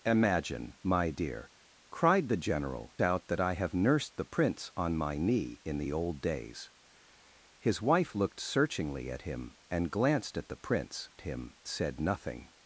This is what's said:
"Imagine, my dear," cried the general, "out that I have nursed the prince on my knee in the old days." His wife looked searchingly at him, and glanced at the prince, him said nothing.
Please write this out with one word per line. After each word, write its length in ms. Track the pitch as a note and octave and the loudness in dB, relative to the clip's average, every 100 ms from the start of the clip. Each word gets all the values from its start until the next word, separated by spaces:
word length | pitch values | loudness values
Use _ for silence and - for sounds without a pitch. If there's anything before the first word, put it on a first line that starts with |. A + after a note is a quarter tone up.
"Imagine, 680 | A2+ A2+ A2 F2 - B1 B1 - | 4 6 6 4 0 -6 -8 -4
my 300 | F#2+ F2+ E2+ | 2 2 2
dear," 400 | C#2 D#2 A1+ - - - - - | 0 -4 -4 -12 -20 -20 -20 -18
cried 380 | - E3 G3 C3 | 2 4 4 2
the 100 | G#2 | 0
general, 580 | D#2 D2+ C#2 B1 A1 - | 2 0 0 -4 -10 0
"out 260 | F#2 F2+ - | 2 2 0
that 140 | E2+ | 0
I 120 | F#2 | 0
have 200 | E2+ F2+ | 0 0
nursed 440 | F2 G#2+ D3 - - | 2 4 4 0 -6
the 80 | |
prince 460 | - - C#3 - - | -4 2 0 0 -8
on 220 | - E2+ D#2+ | -4 -2 0
my 200 | D2+ D2 | 0 0
knee 440 | F2+ A#2+ B1+ A#1+ | 2 0 -2 -8
in 120 | E2 D2 | -6 -4
the 160 | C#2+ | -2
old 280 | D#2 E2+ D2 | -2 -2 -2
days." 500 | F2 D2 A1+ A#1 - - - - - - - - - - | -4 -4 -6 -14 -16 -20 -20 -20 -20 -20 -20 -20 -20 -2
His 240 | A#2 G2+ | 0 0
wife 340 | A2+ E3+ F3 G#2 | 2 2 2 0
looked 240 | G2 - | 0 -2
searchingly 720 | - C3+ D3 - D2+ C#2 B1+ | -2 0 0 0 -4 -4 -6
at 120 | B1+ | -6
him, 340 | - B1+ A#1+ - - | -6 -6 -8 -14 -4
and 200 | F2 E2+ | 0 0
glanced 480 | G2+ C3 D3 - E2 | 2 2 2 -2 -8
at 100 | - | -8
the 80 | - | -12
prince, 540 | - G#2+ B1 - - - | -2 -2 -2 -10 -14 -10
him 340 | - B1+ A#1+ - - | -8 -6 -8 -12 -12
said 320 | - D#2 C2 | -4 -4 0
nothing. 520 | D#2+ G2 - A#1+ A#1+ - | 0 0 -4 -10 -14 -20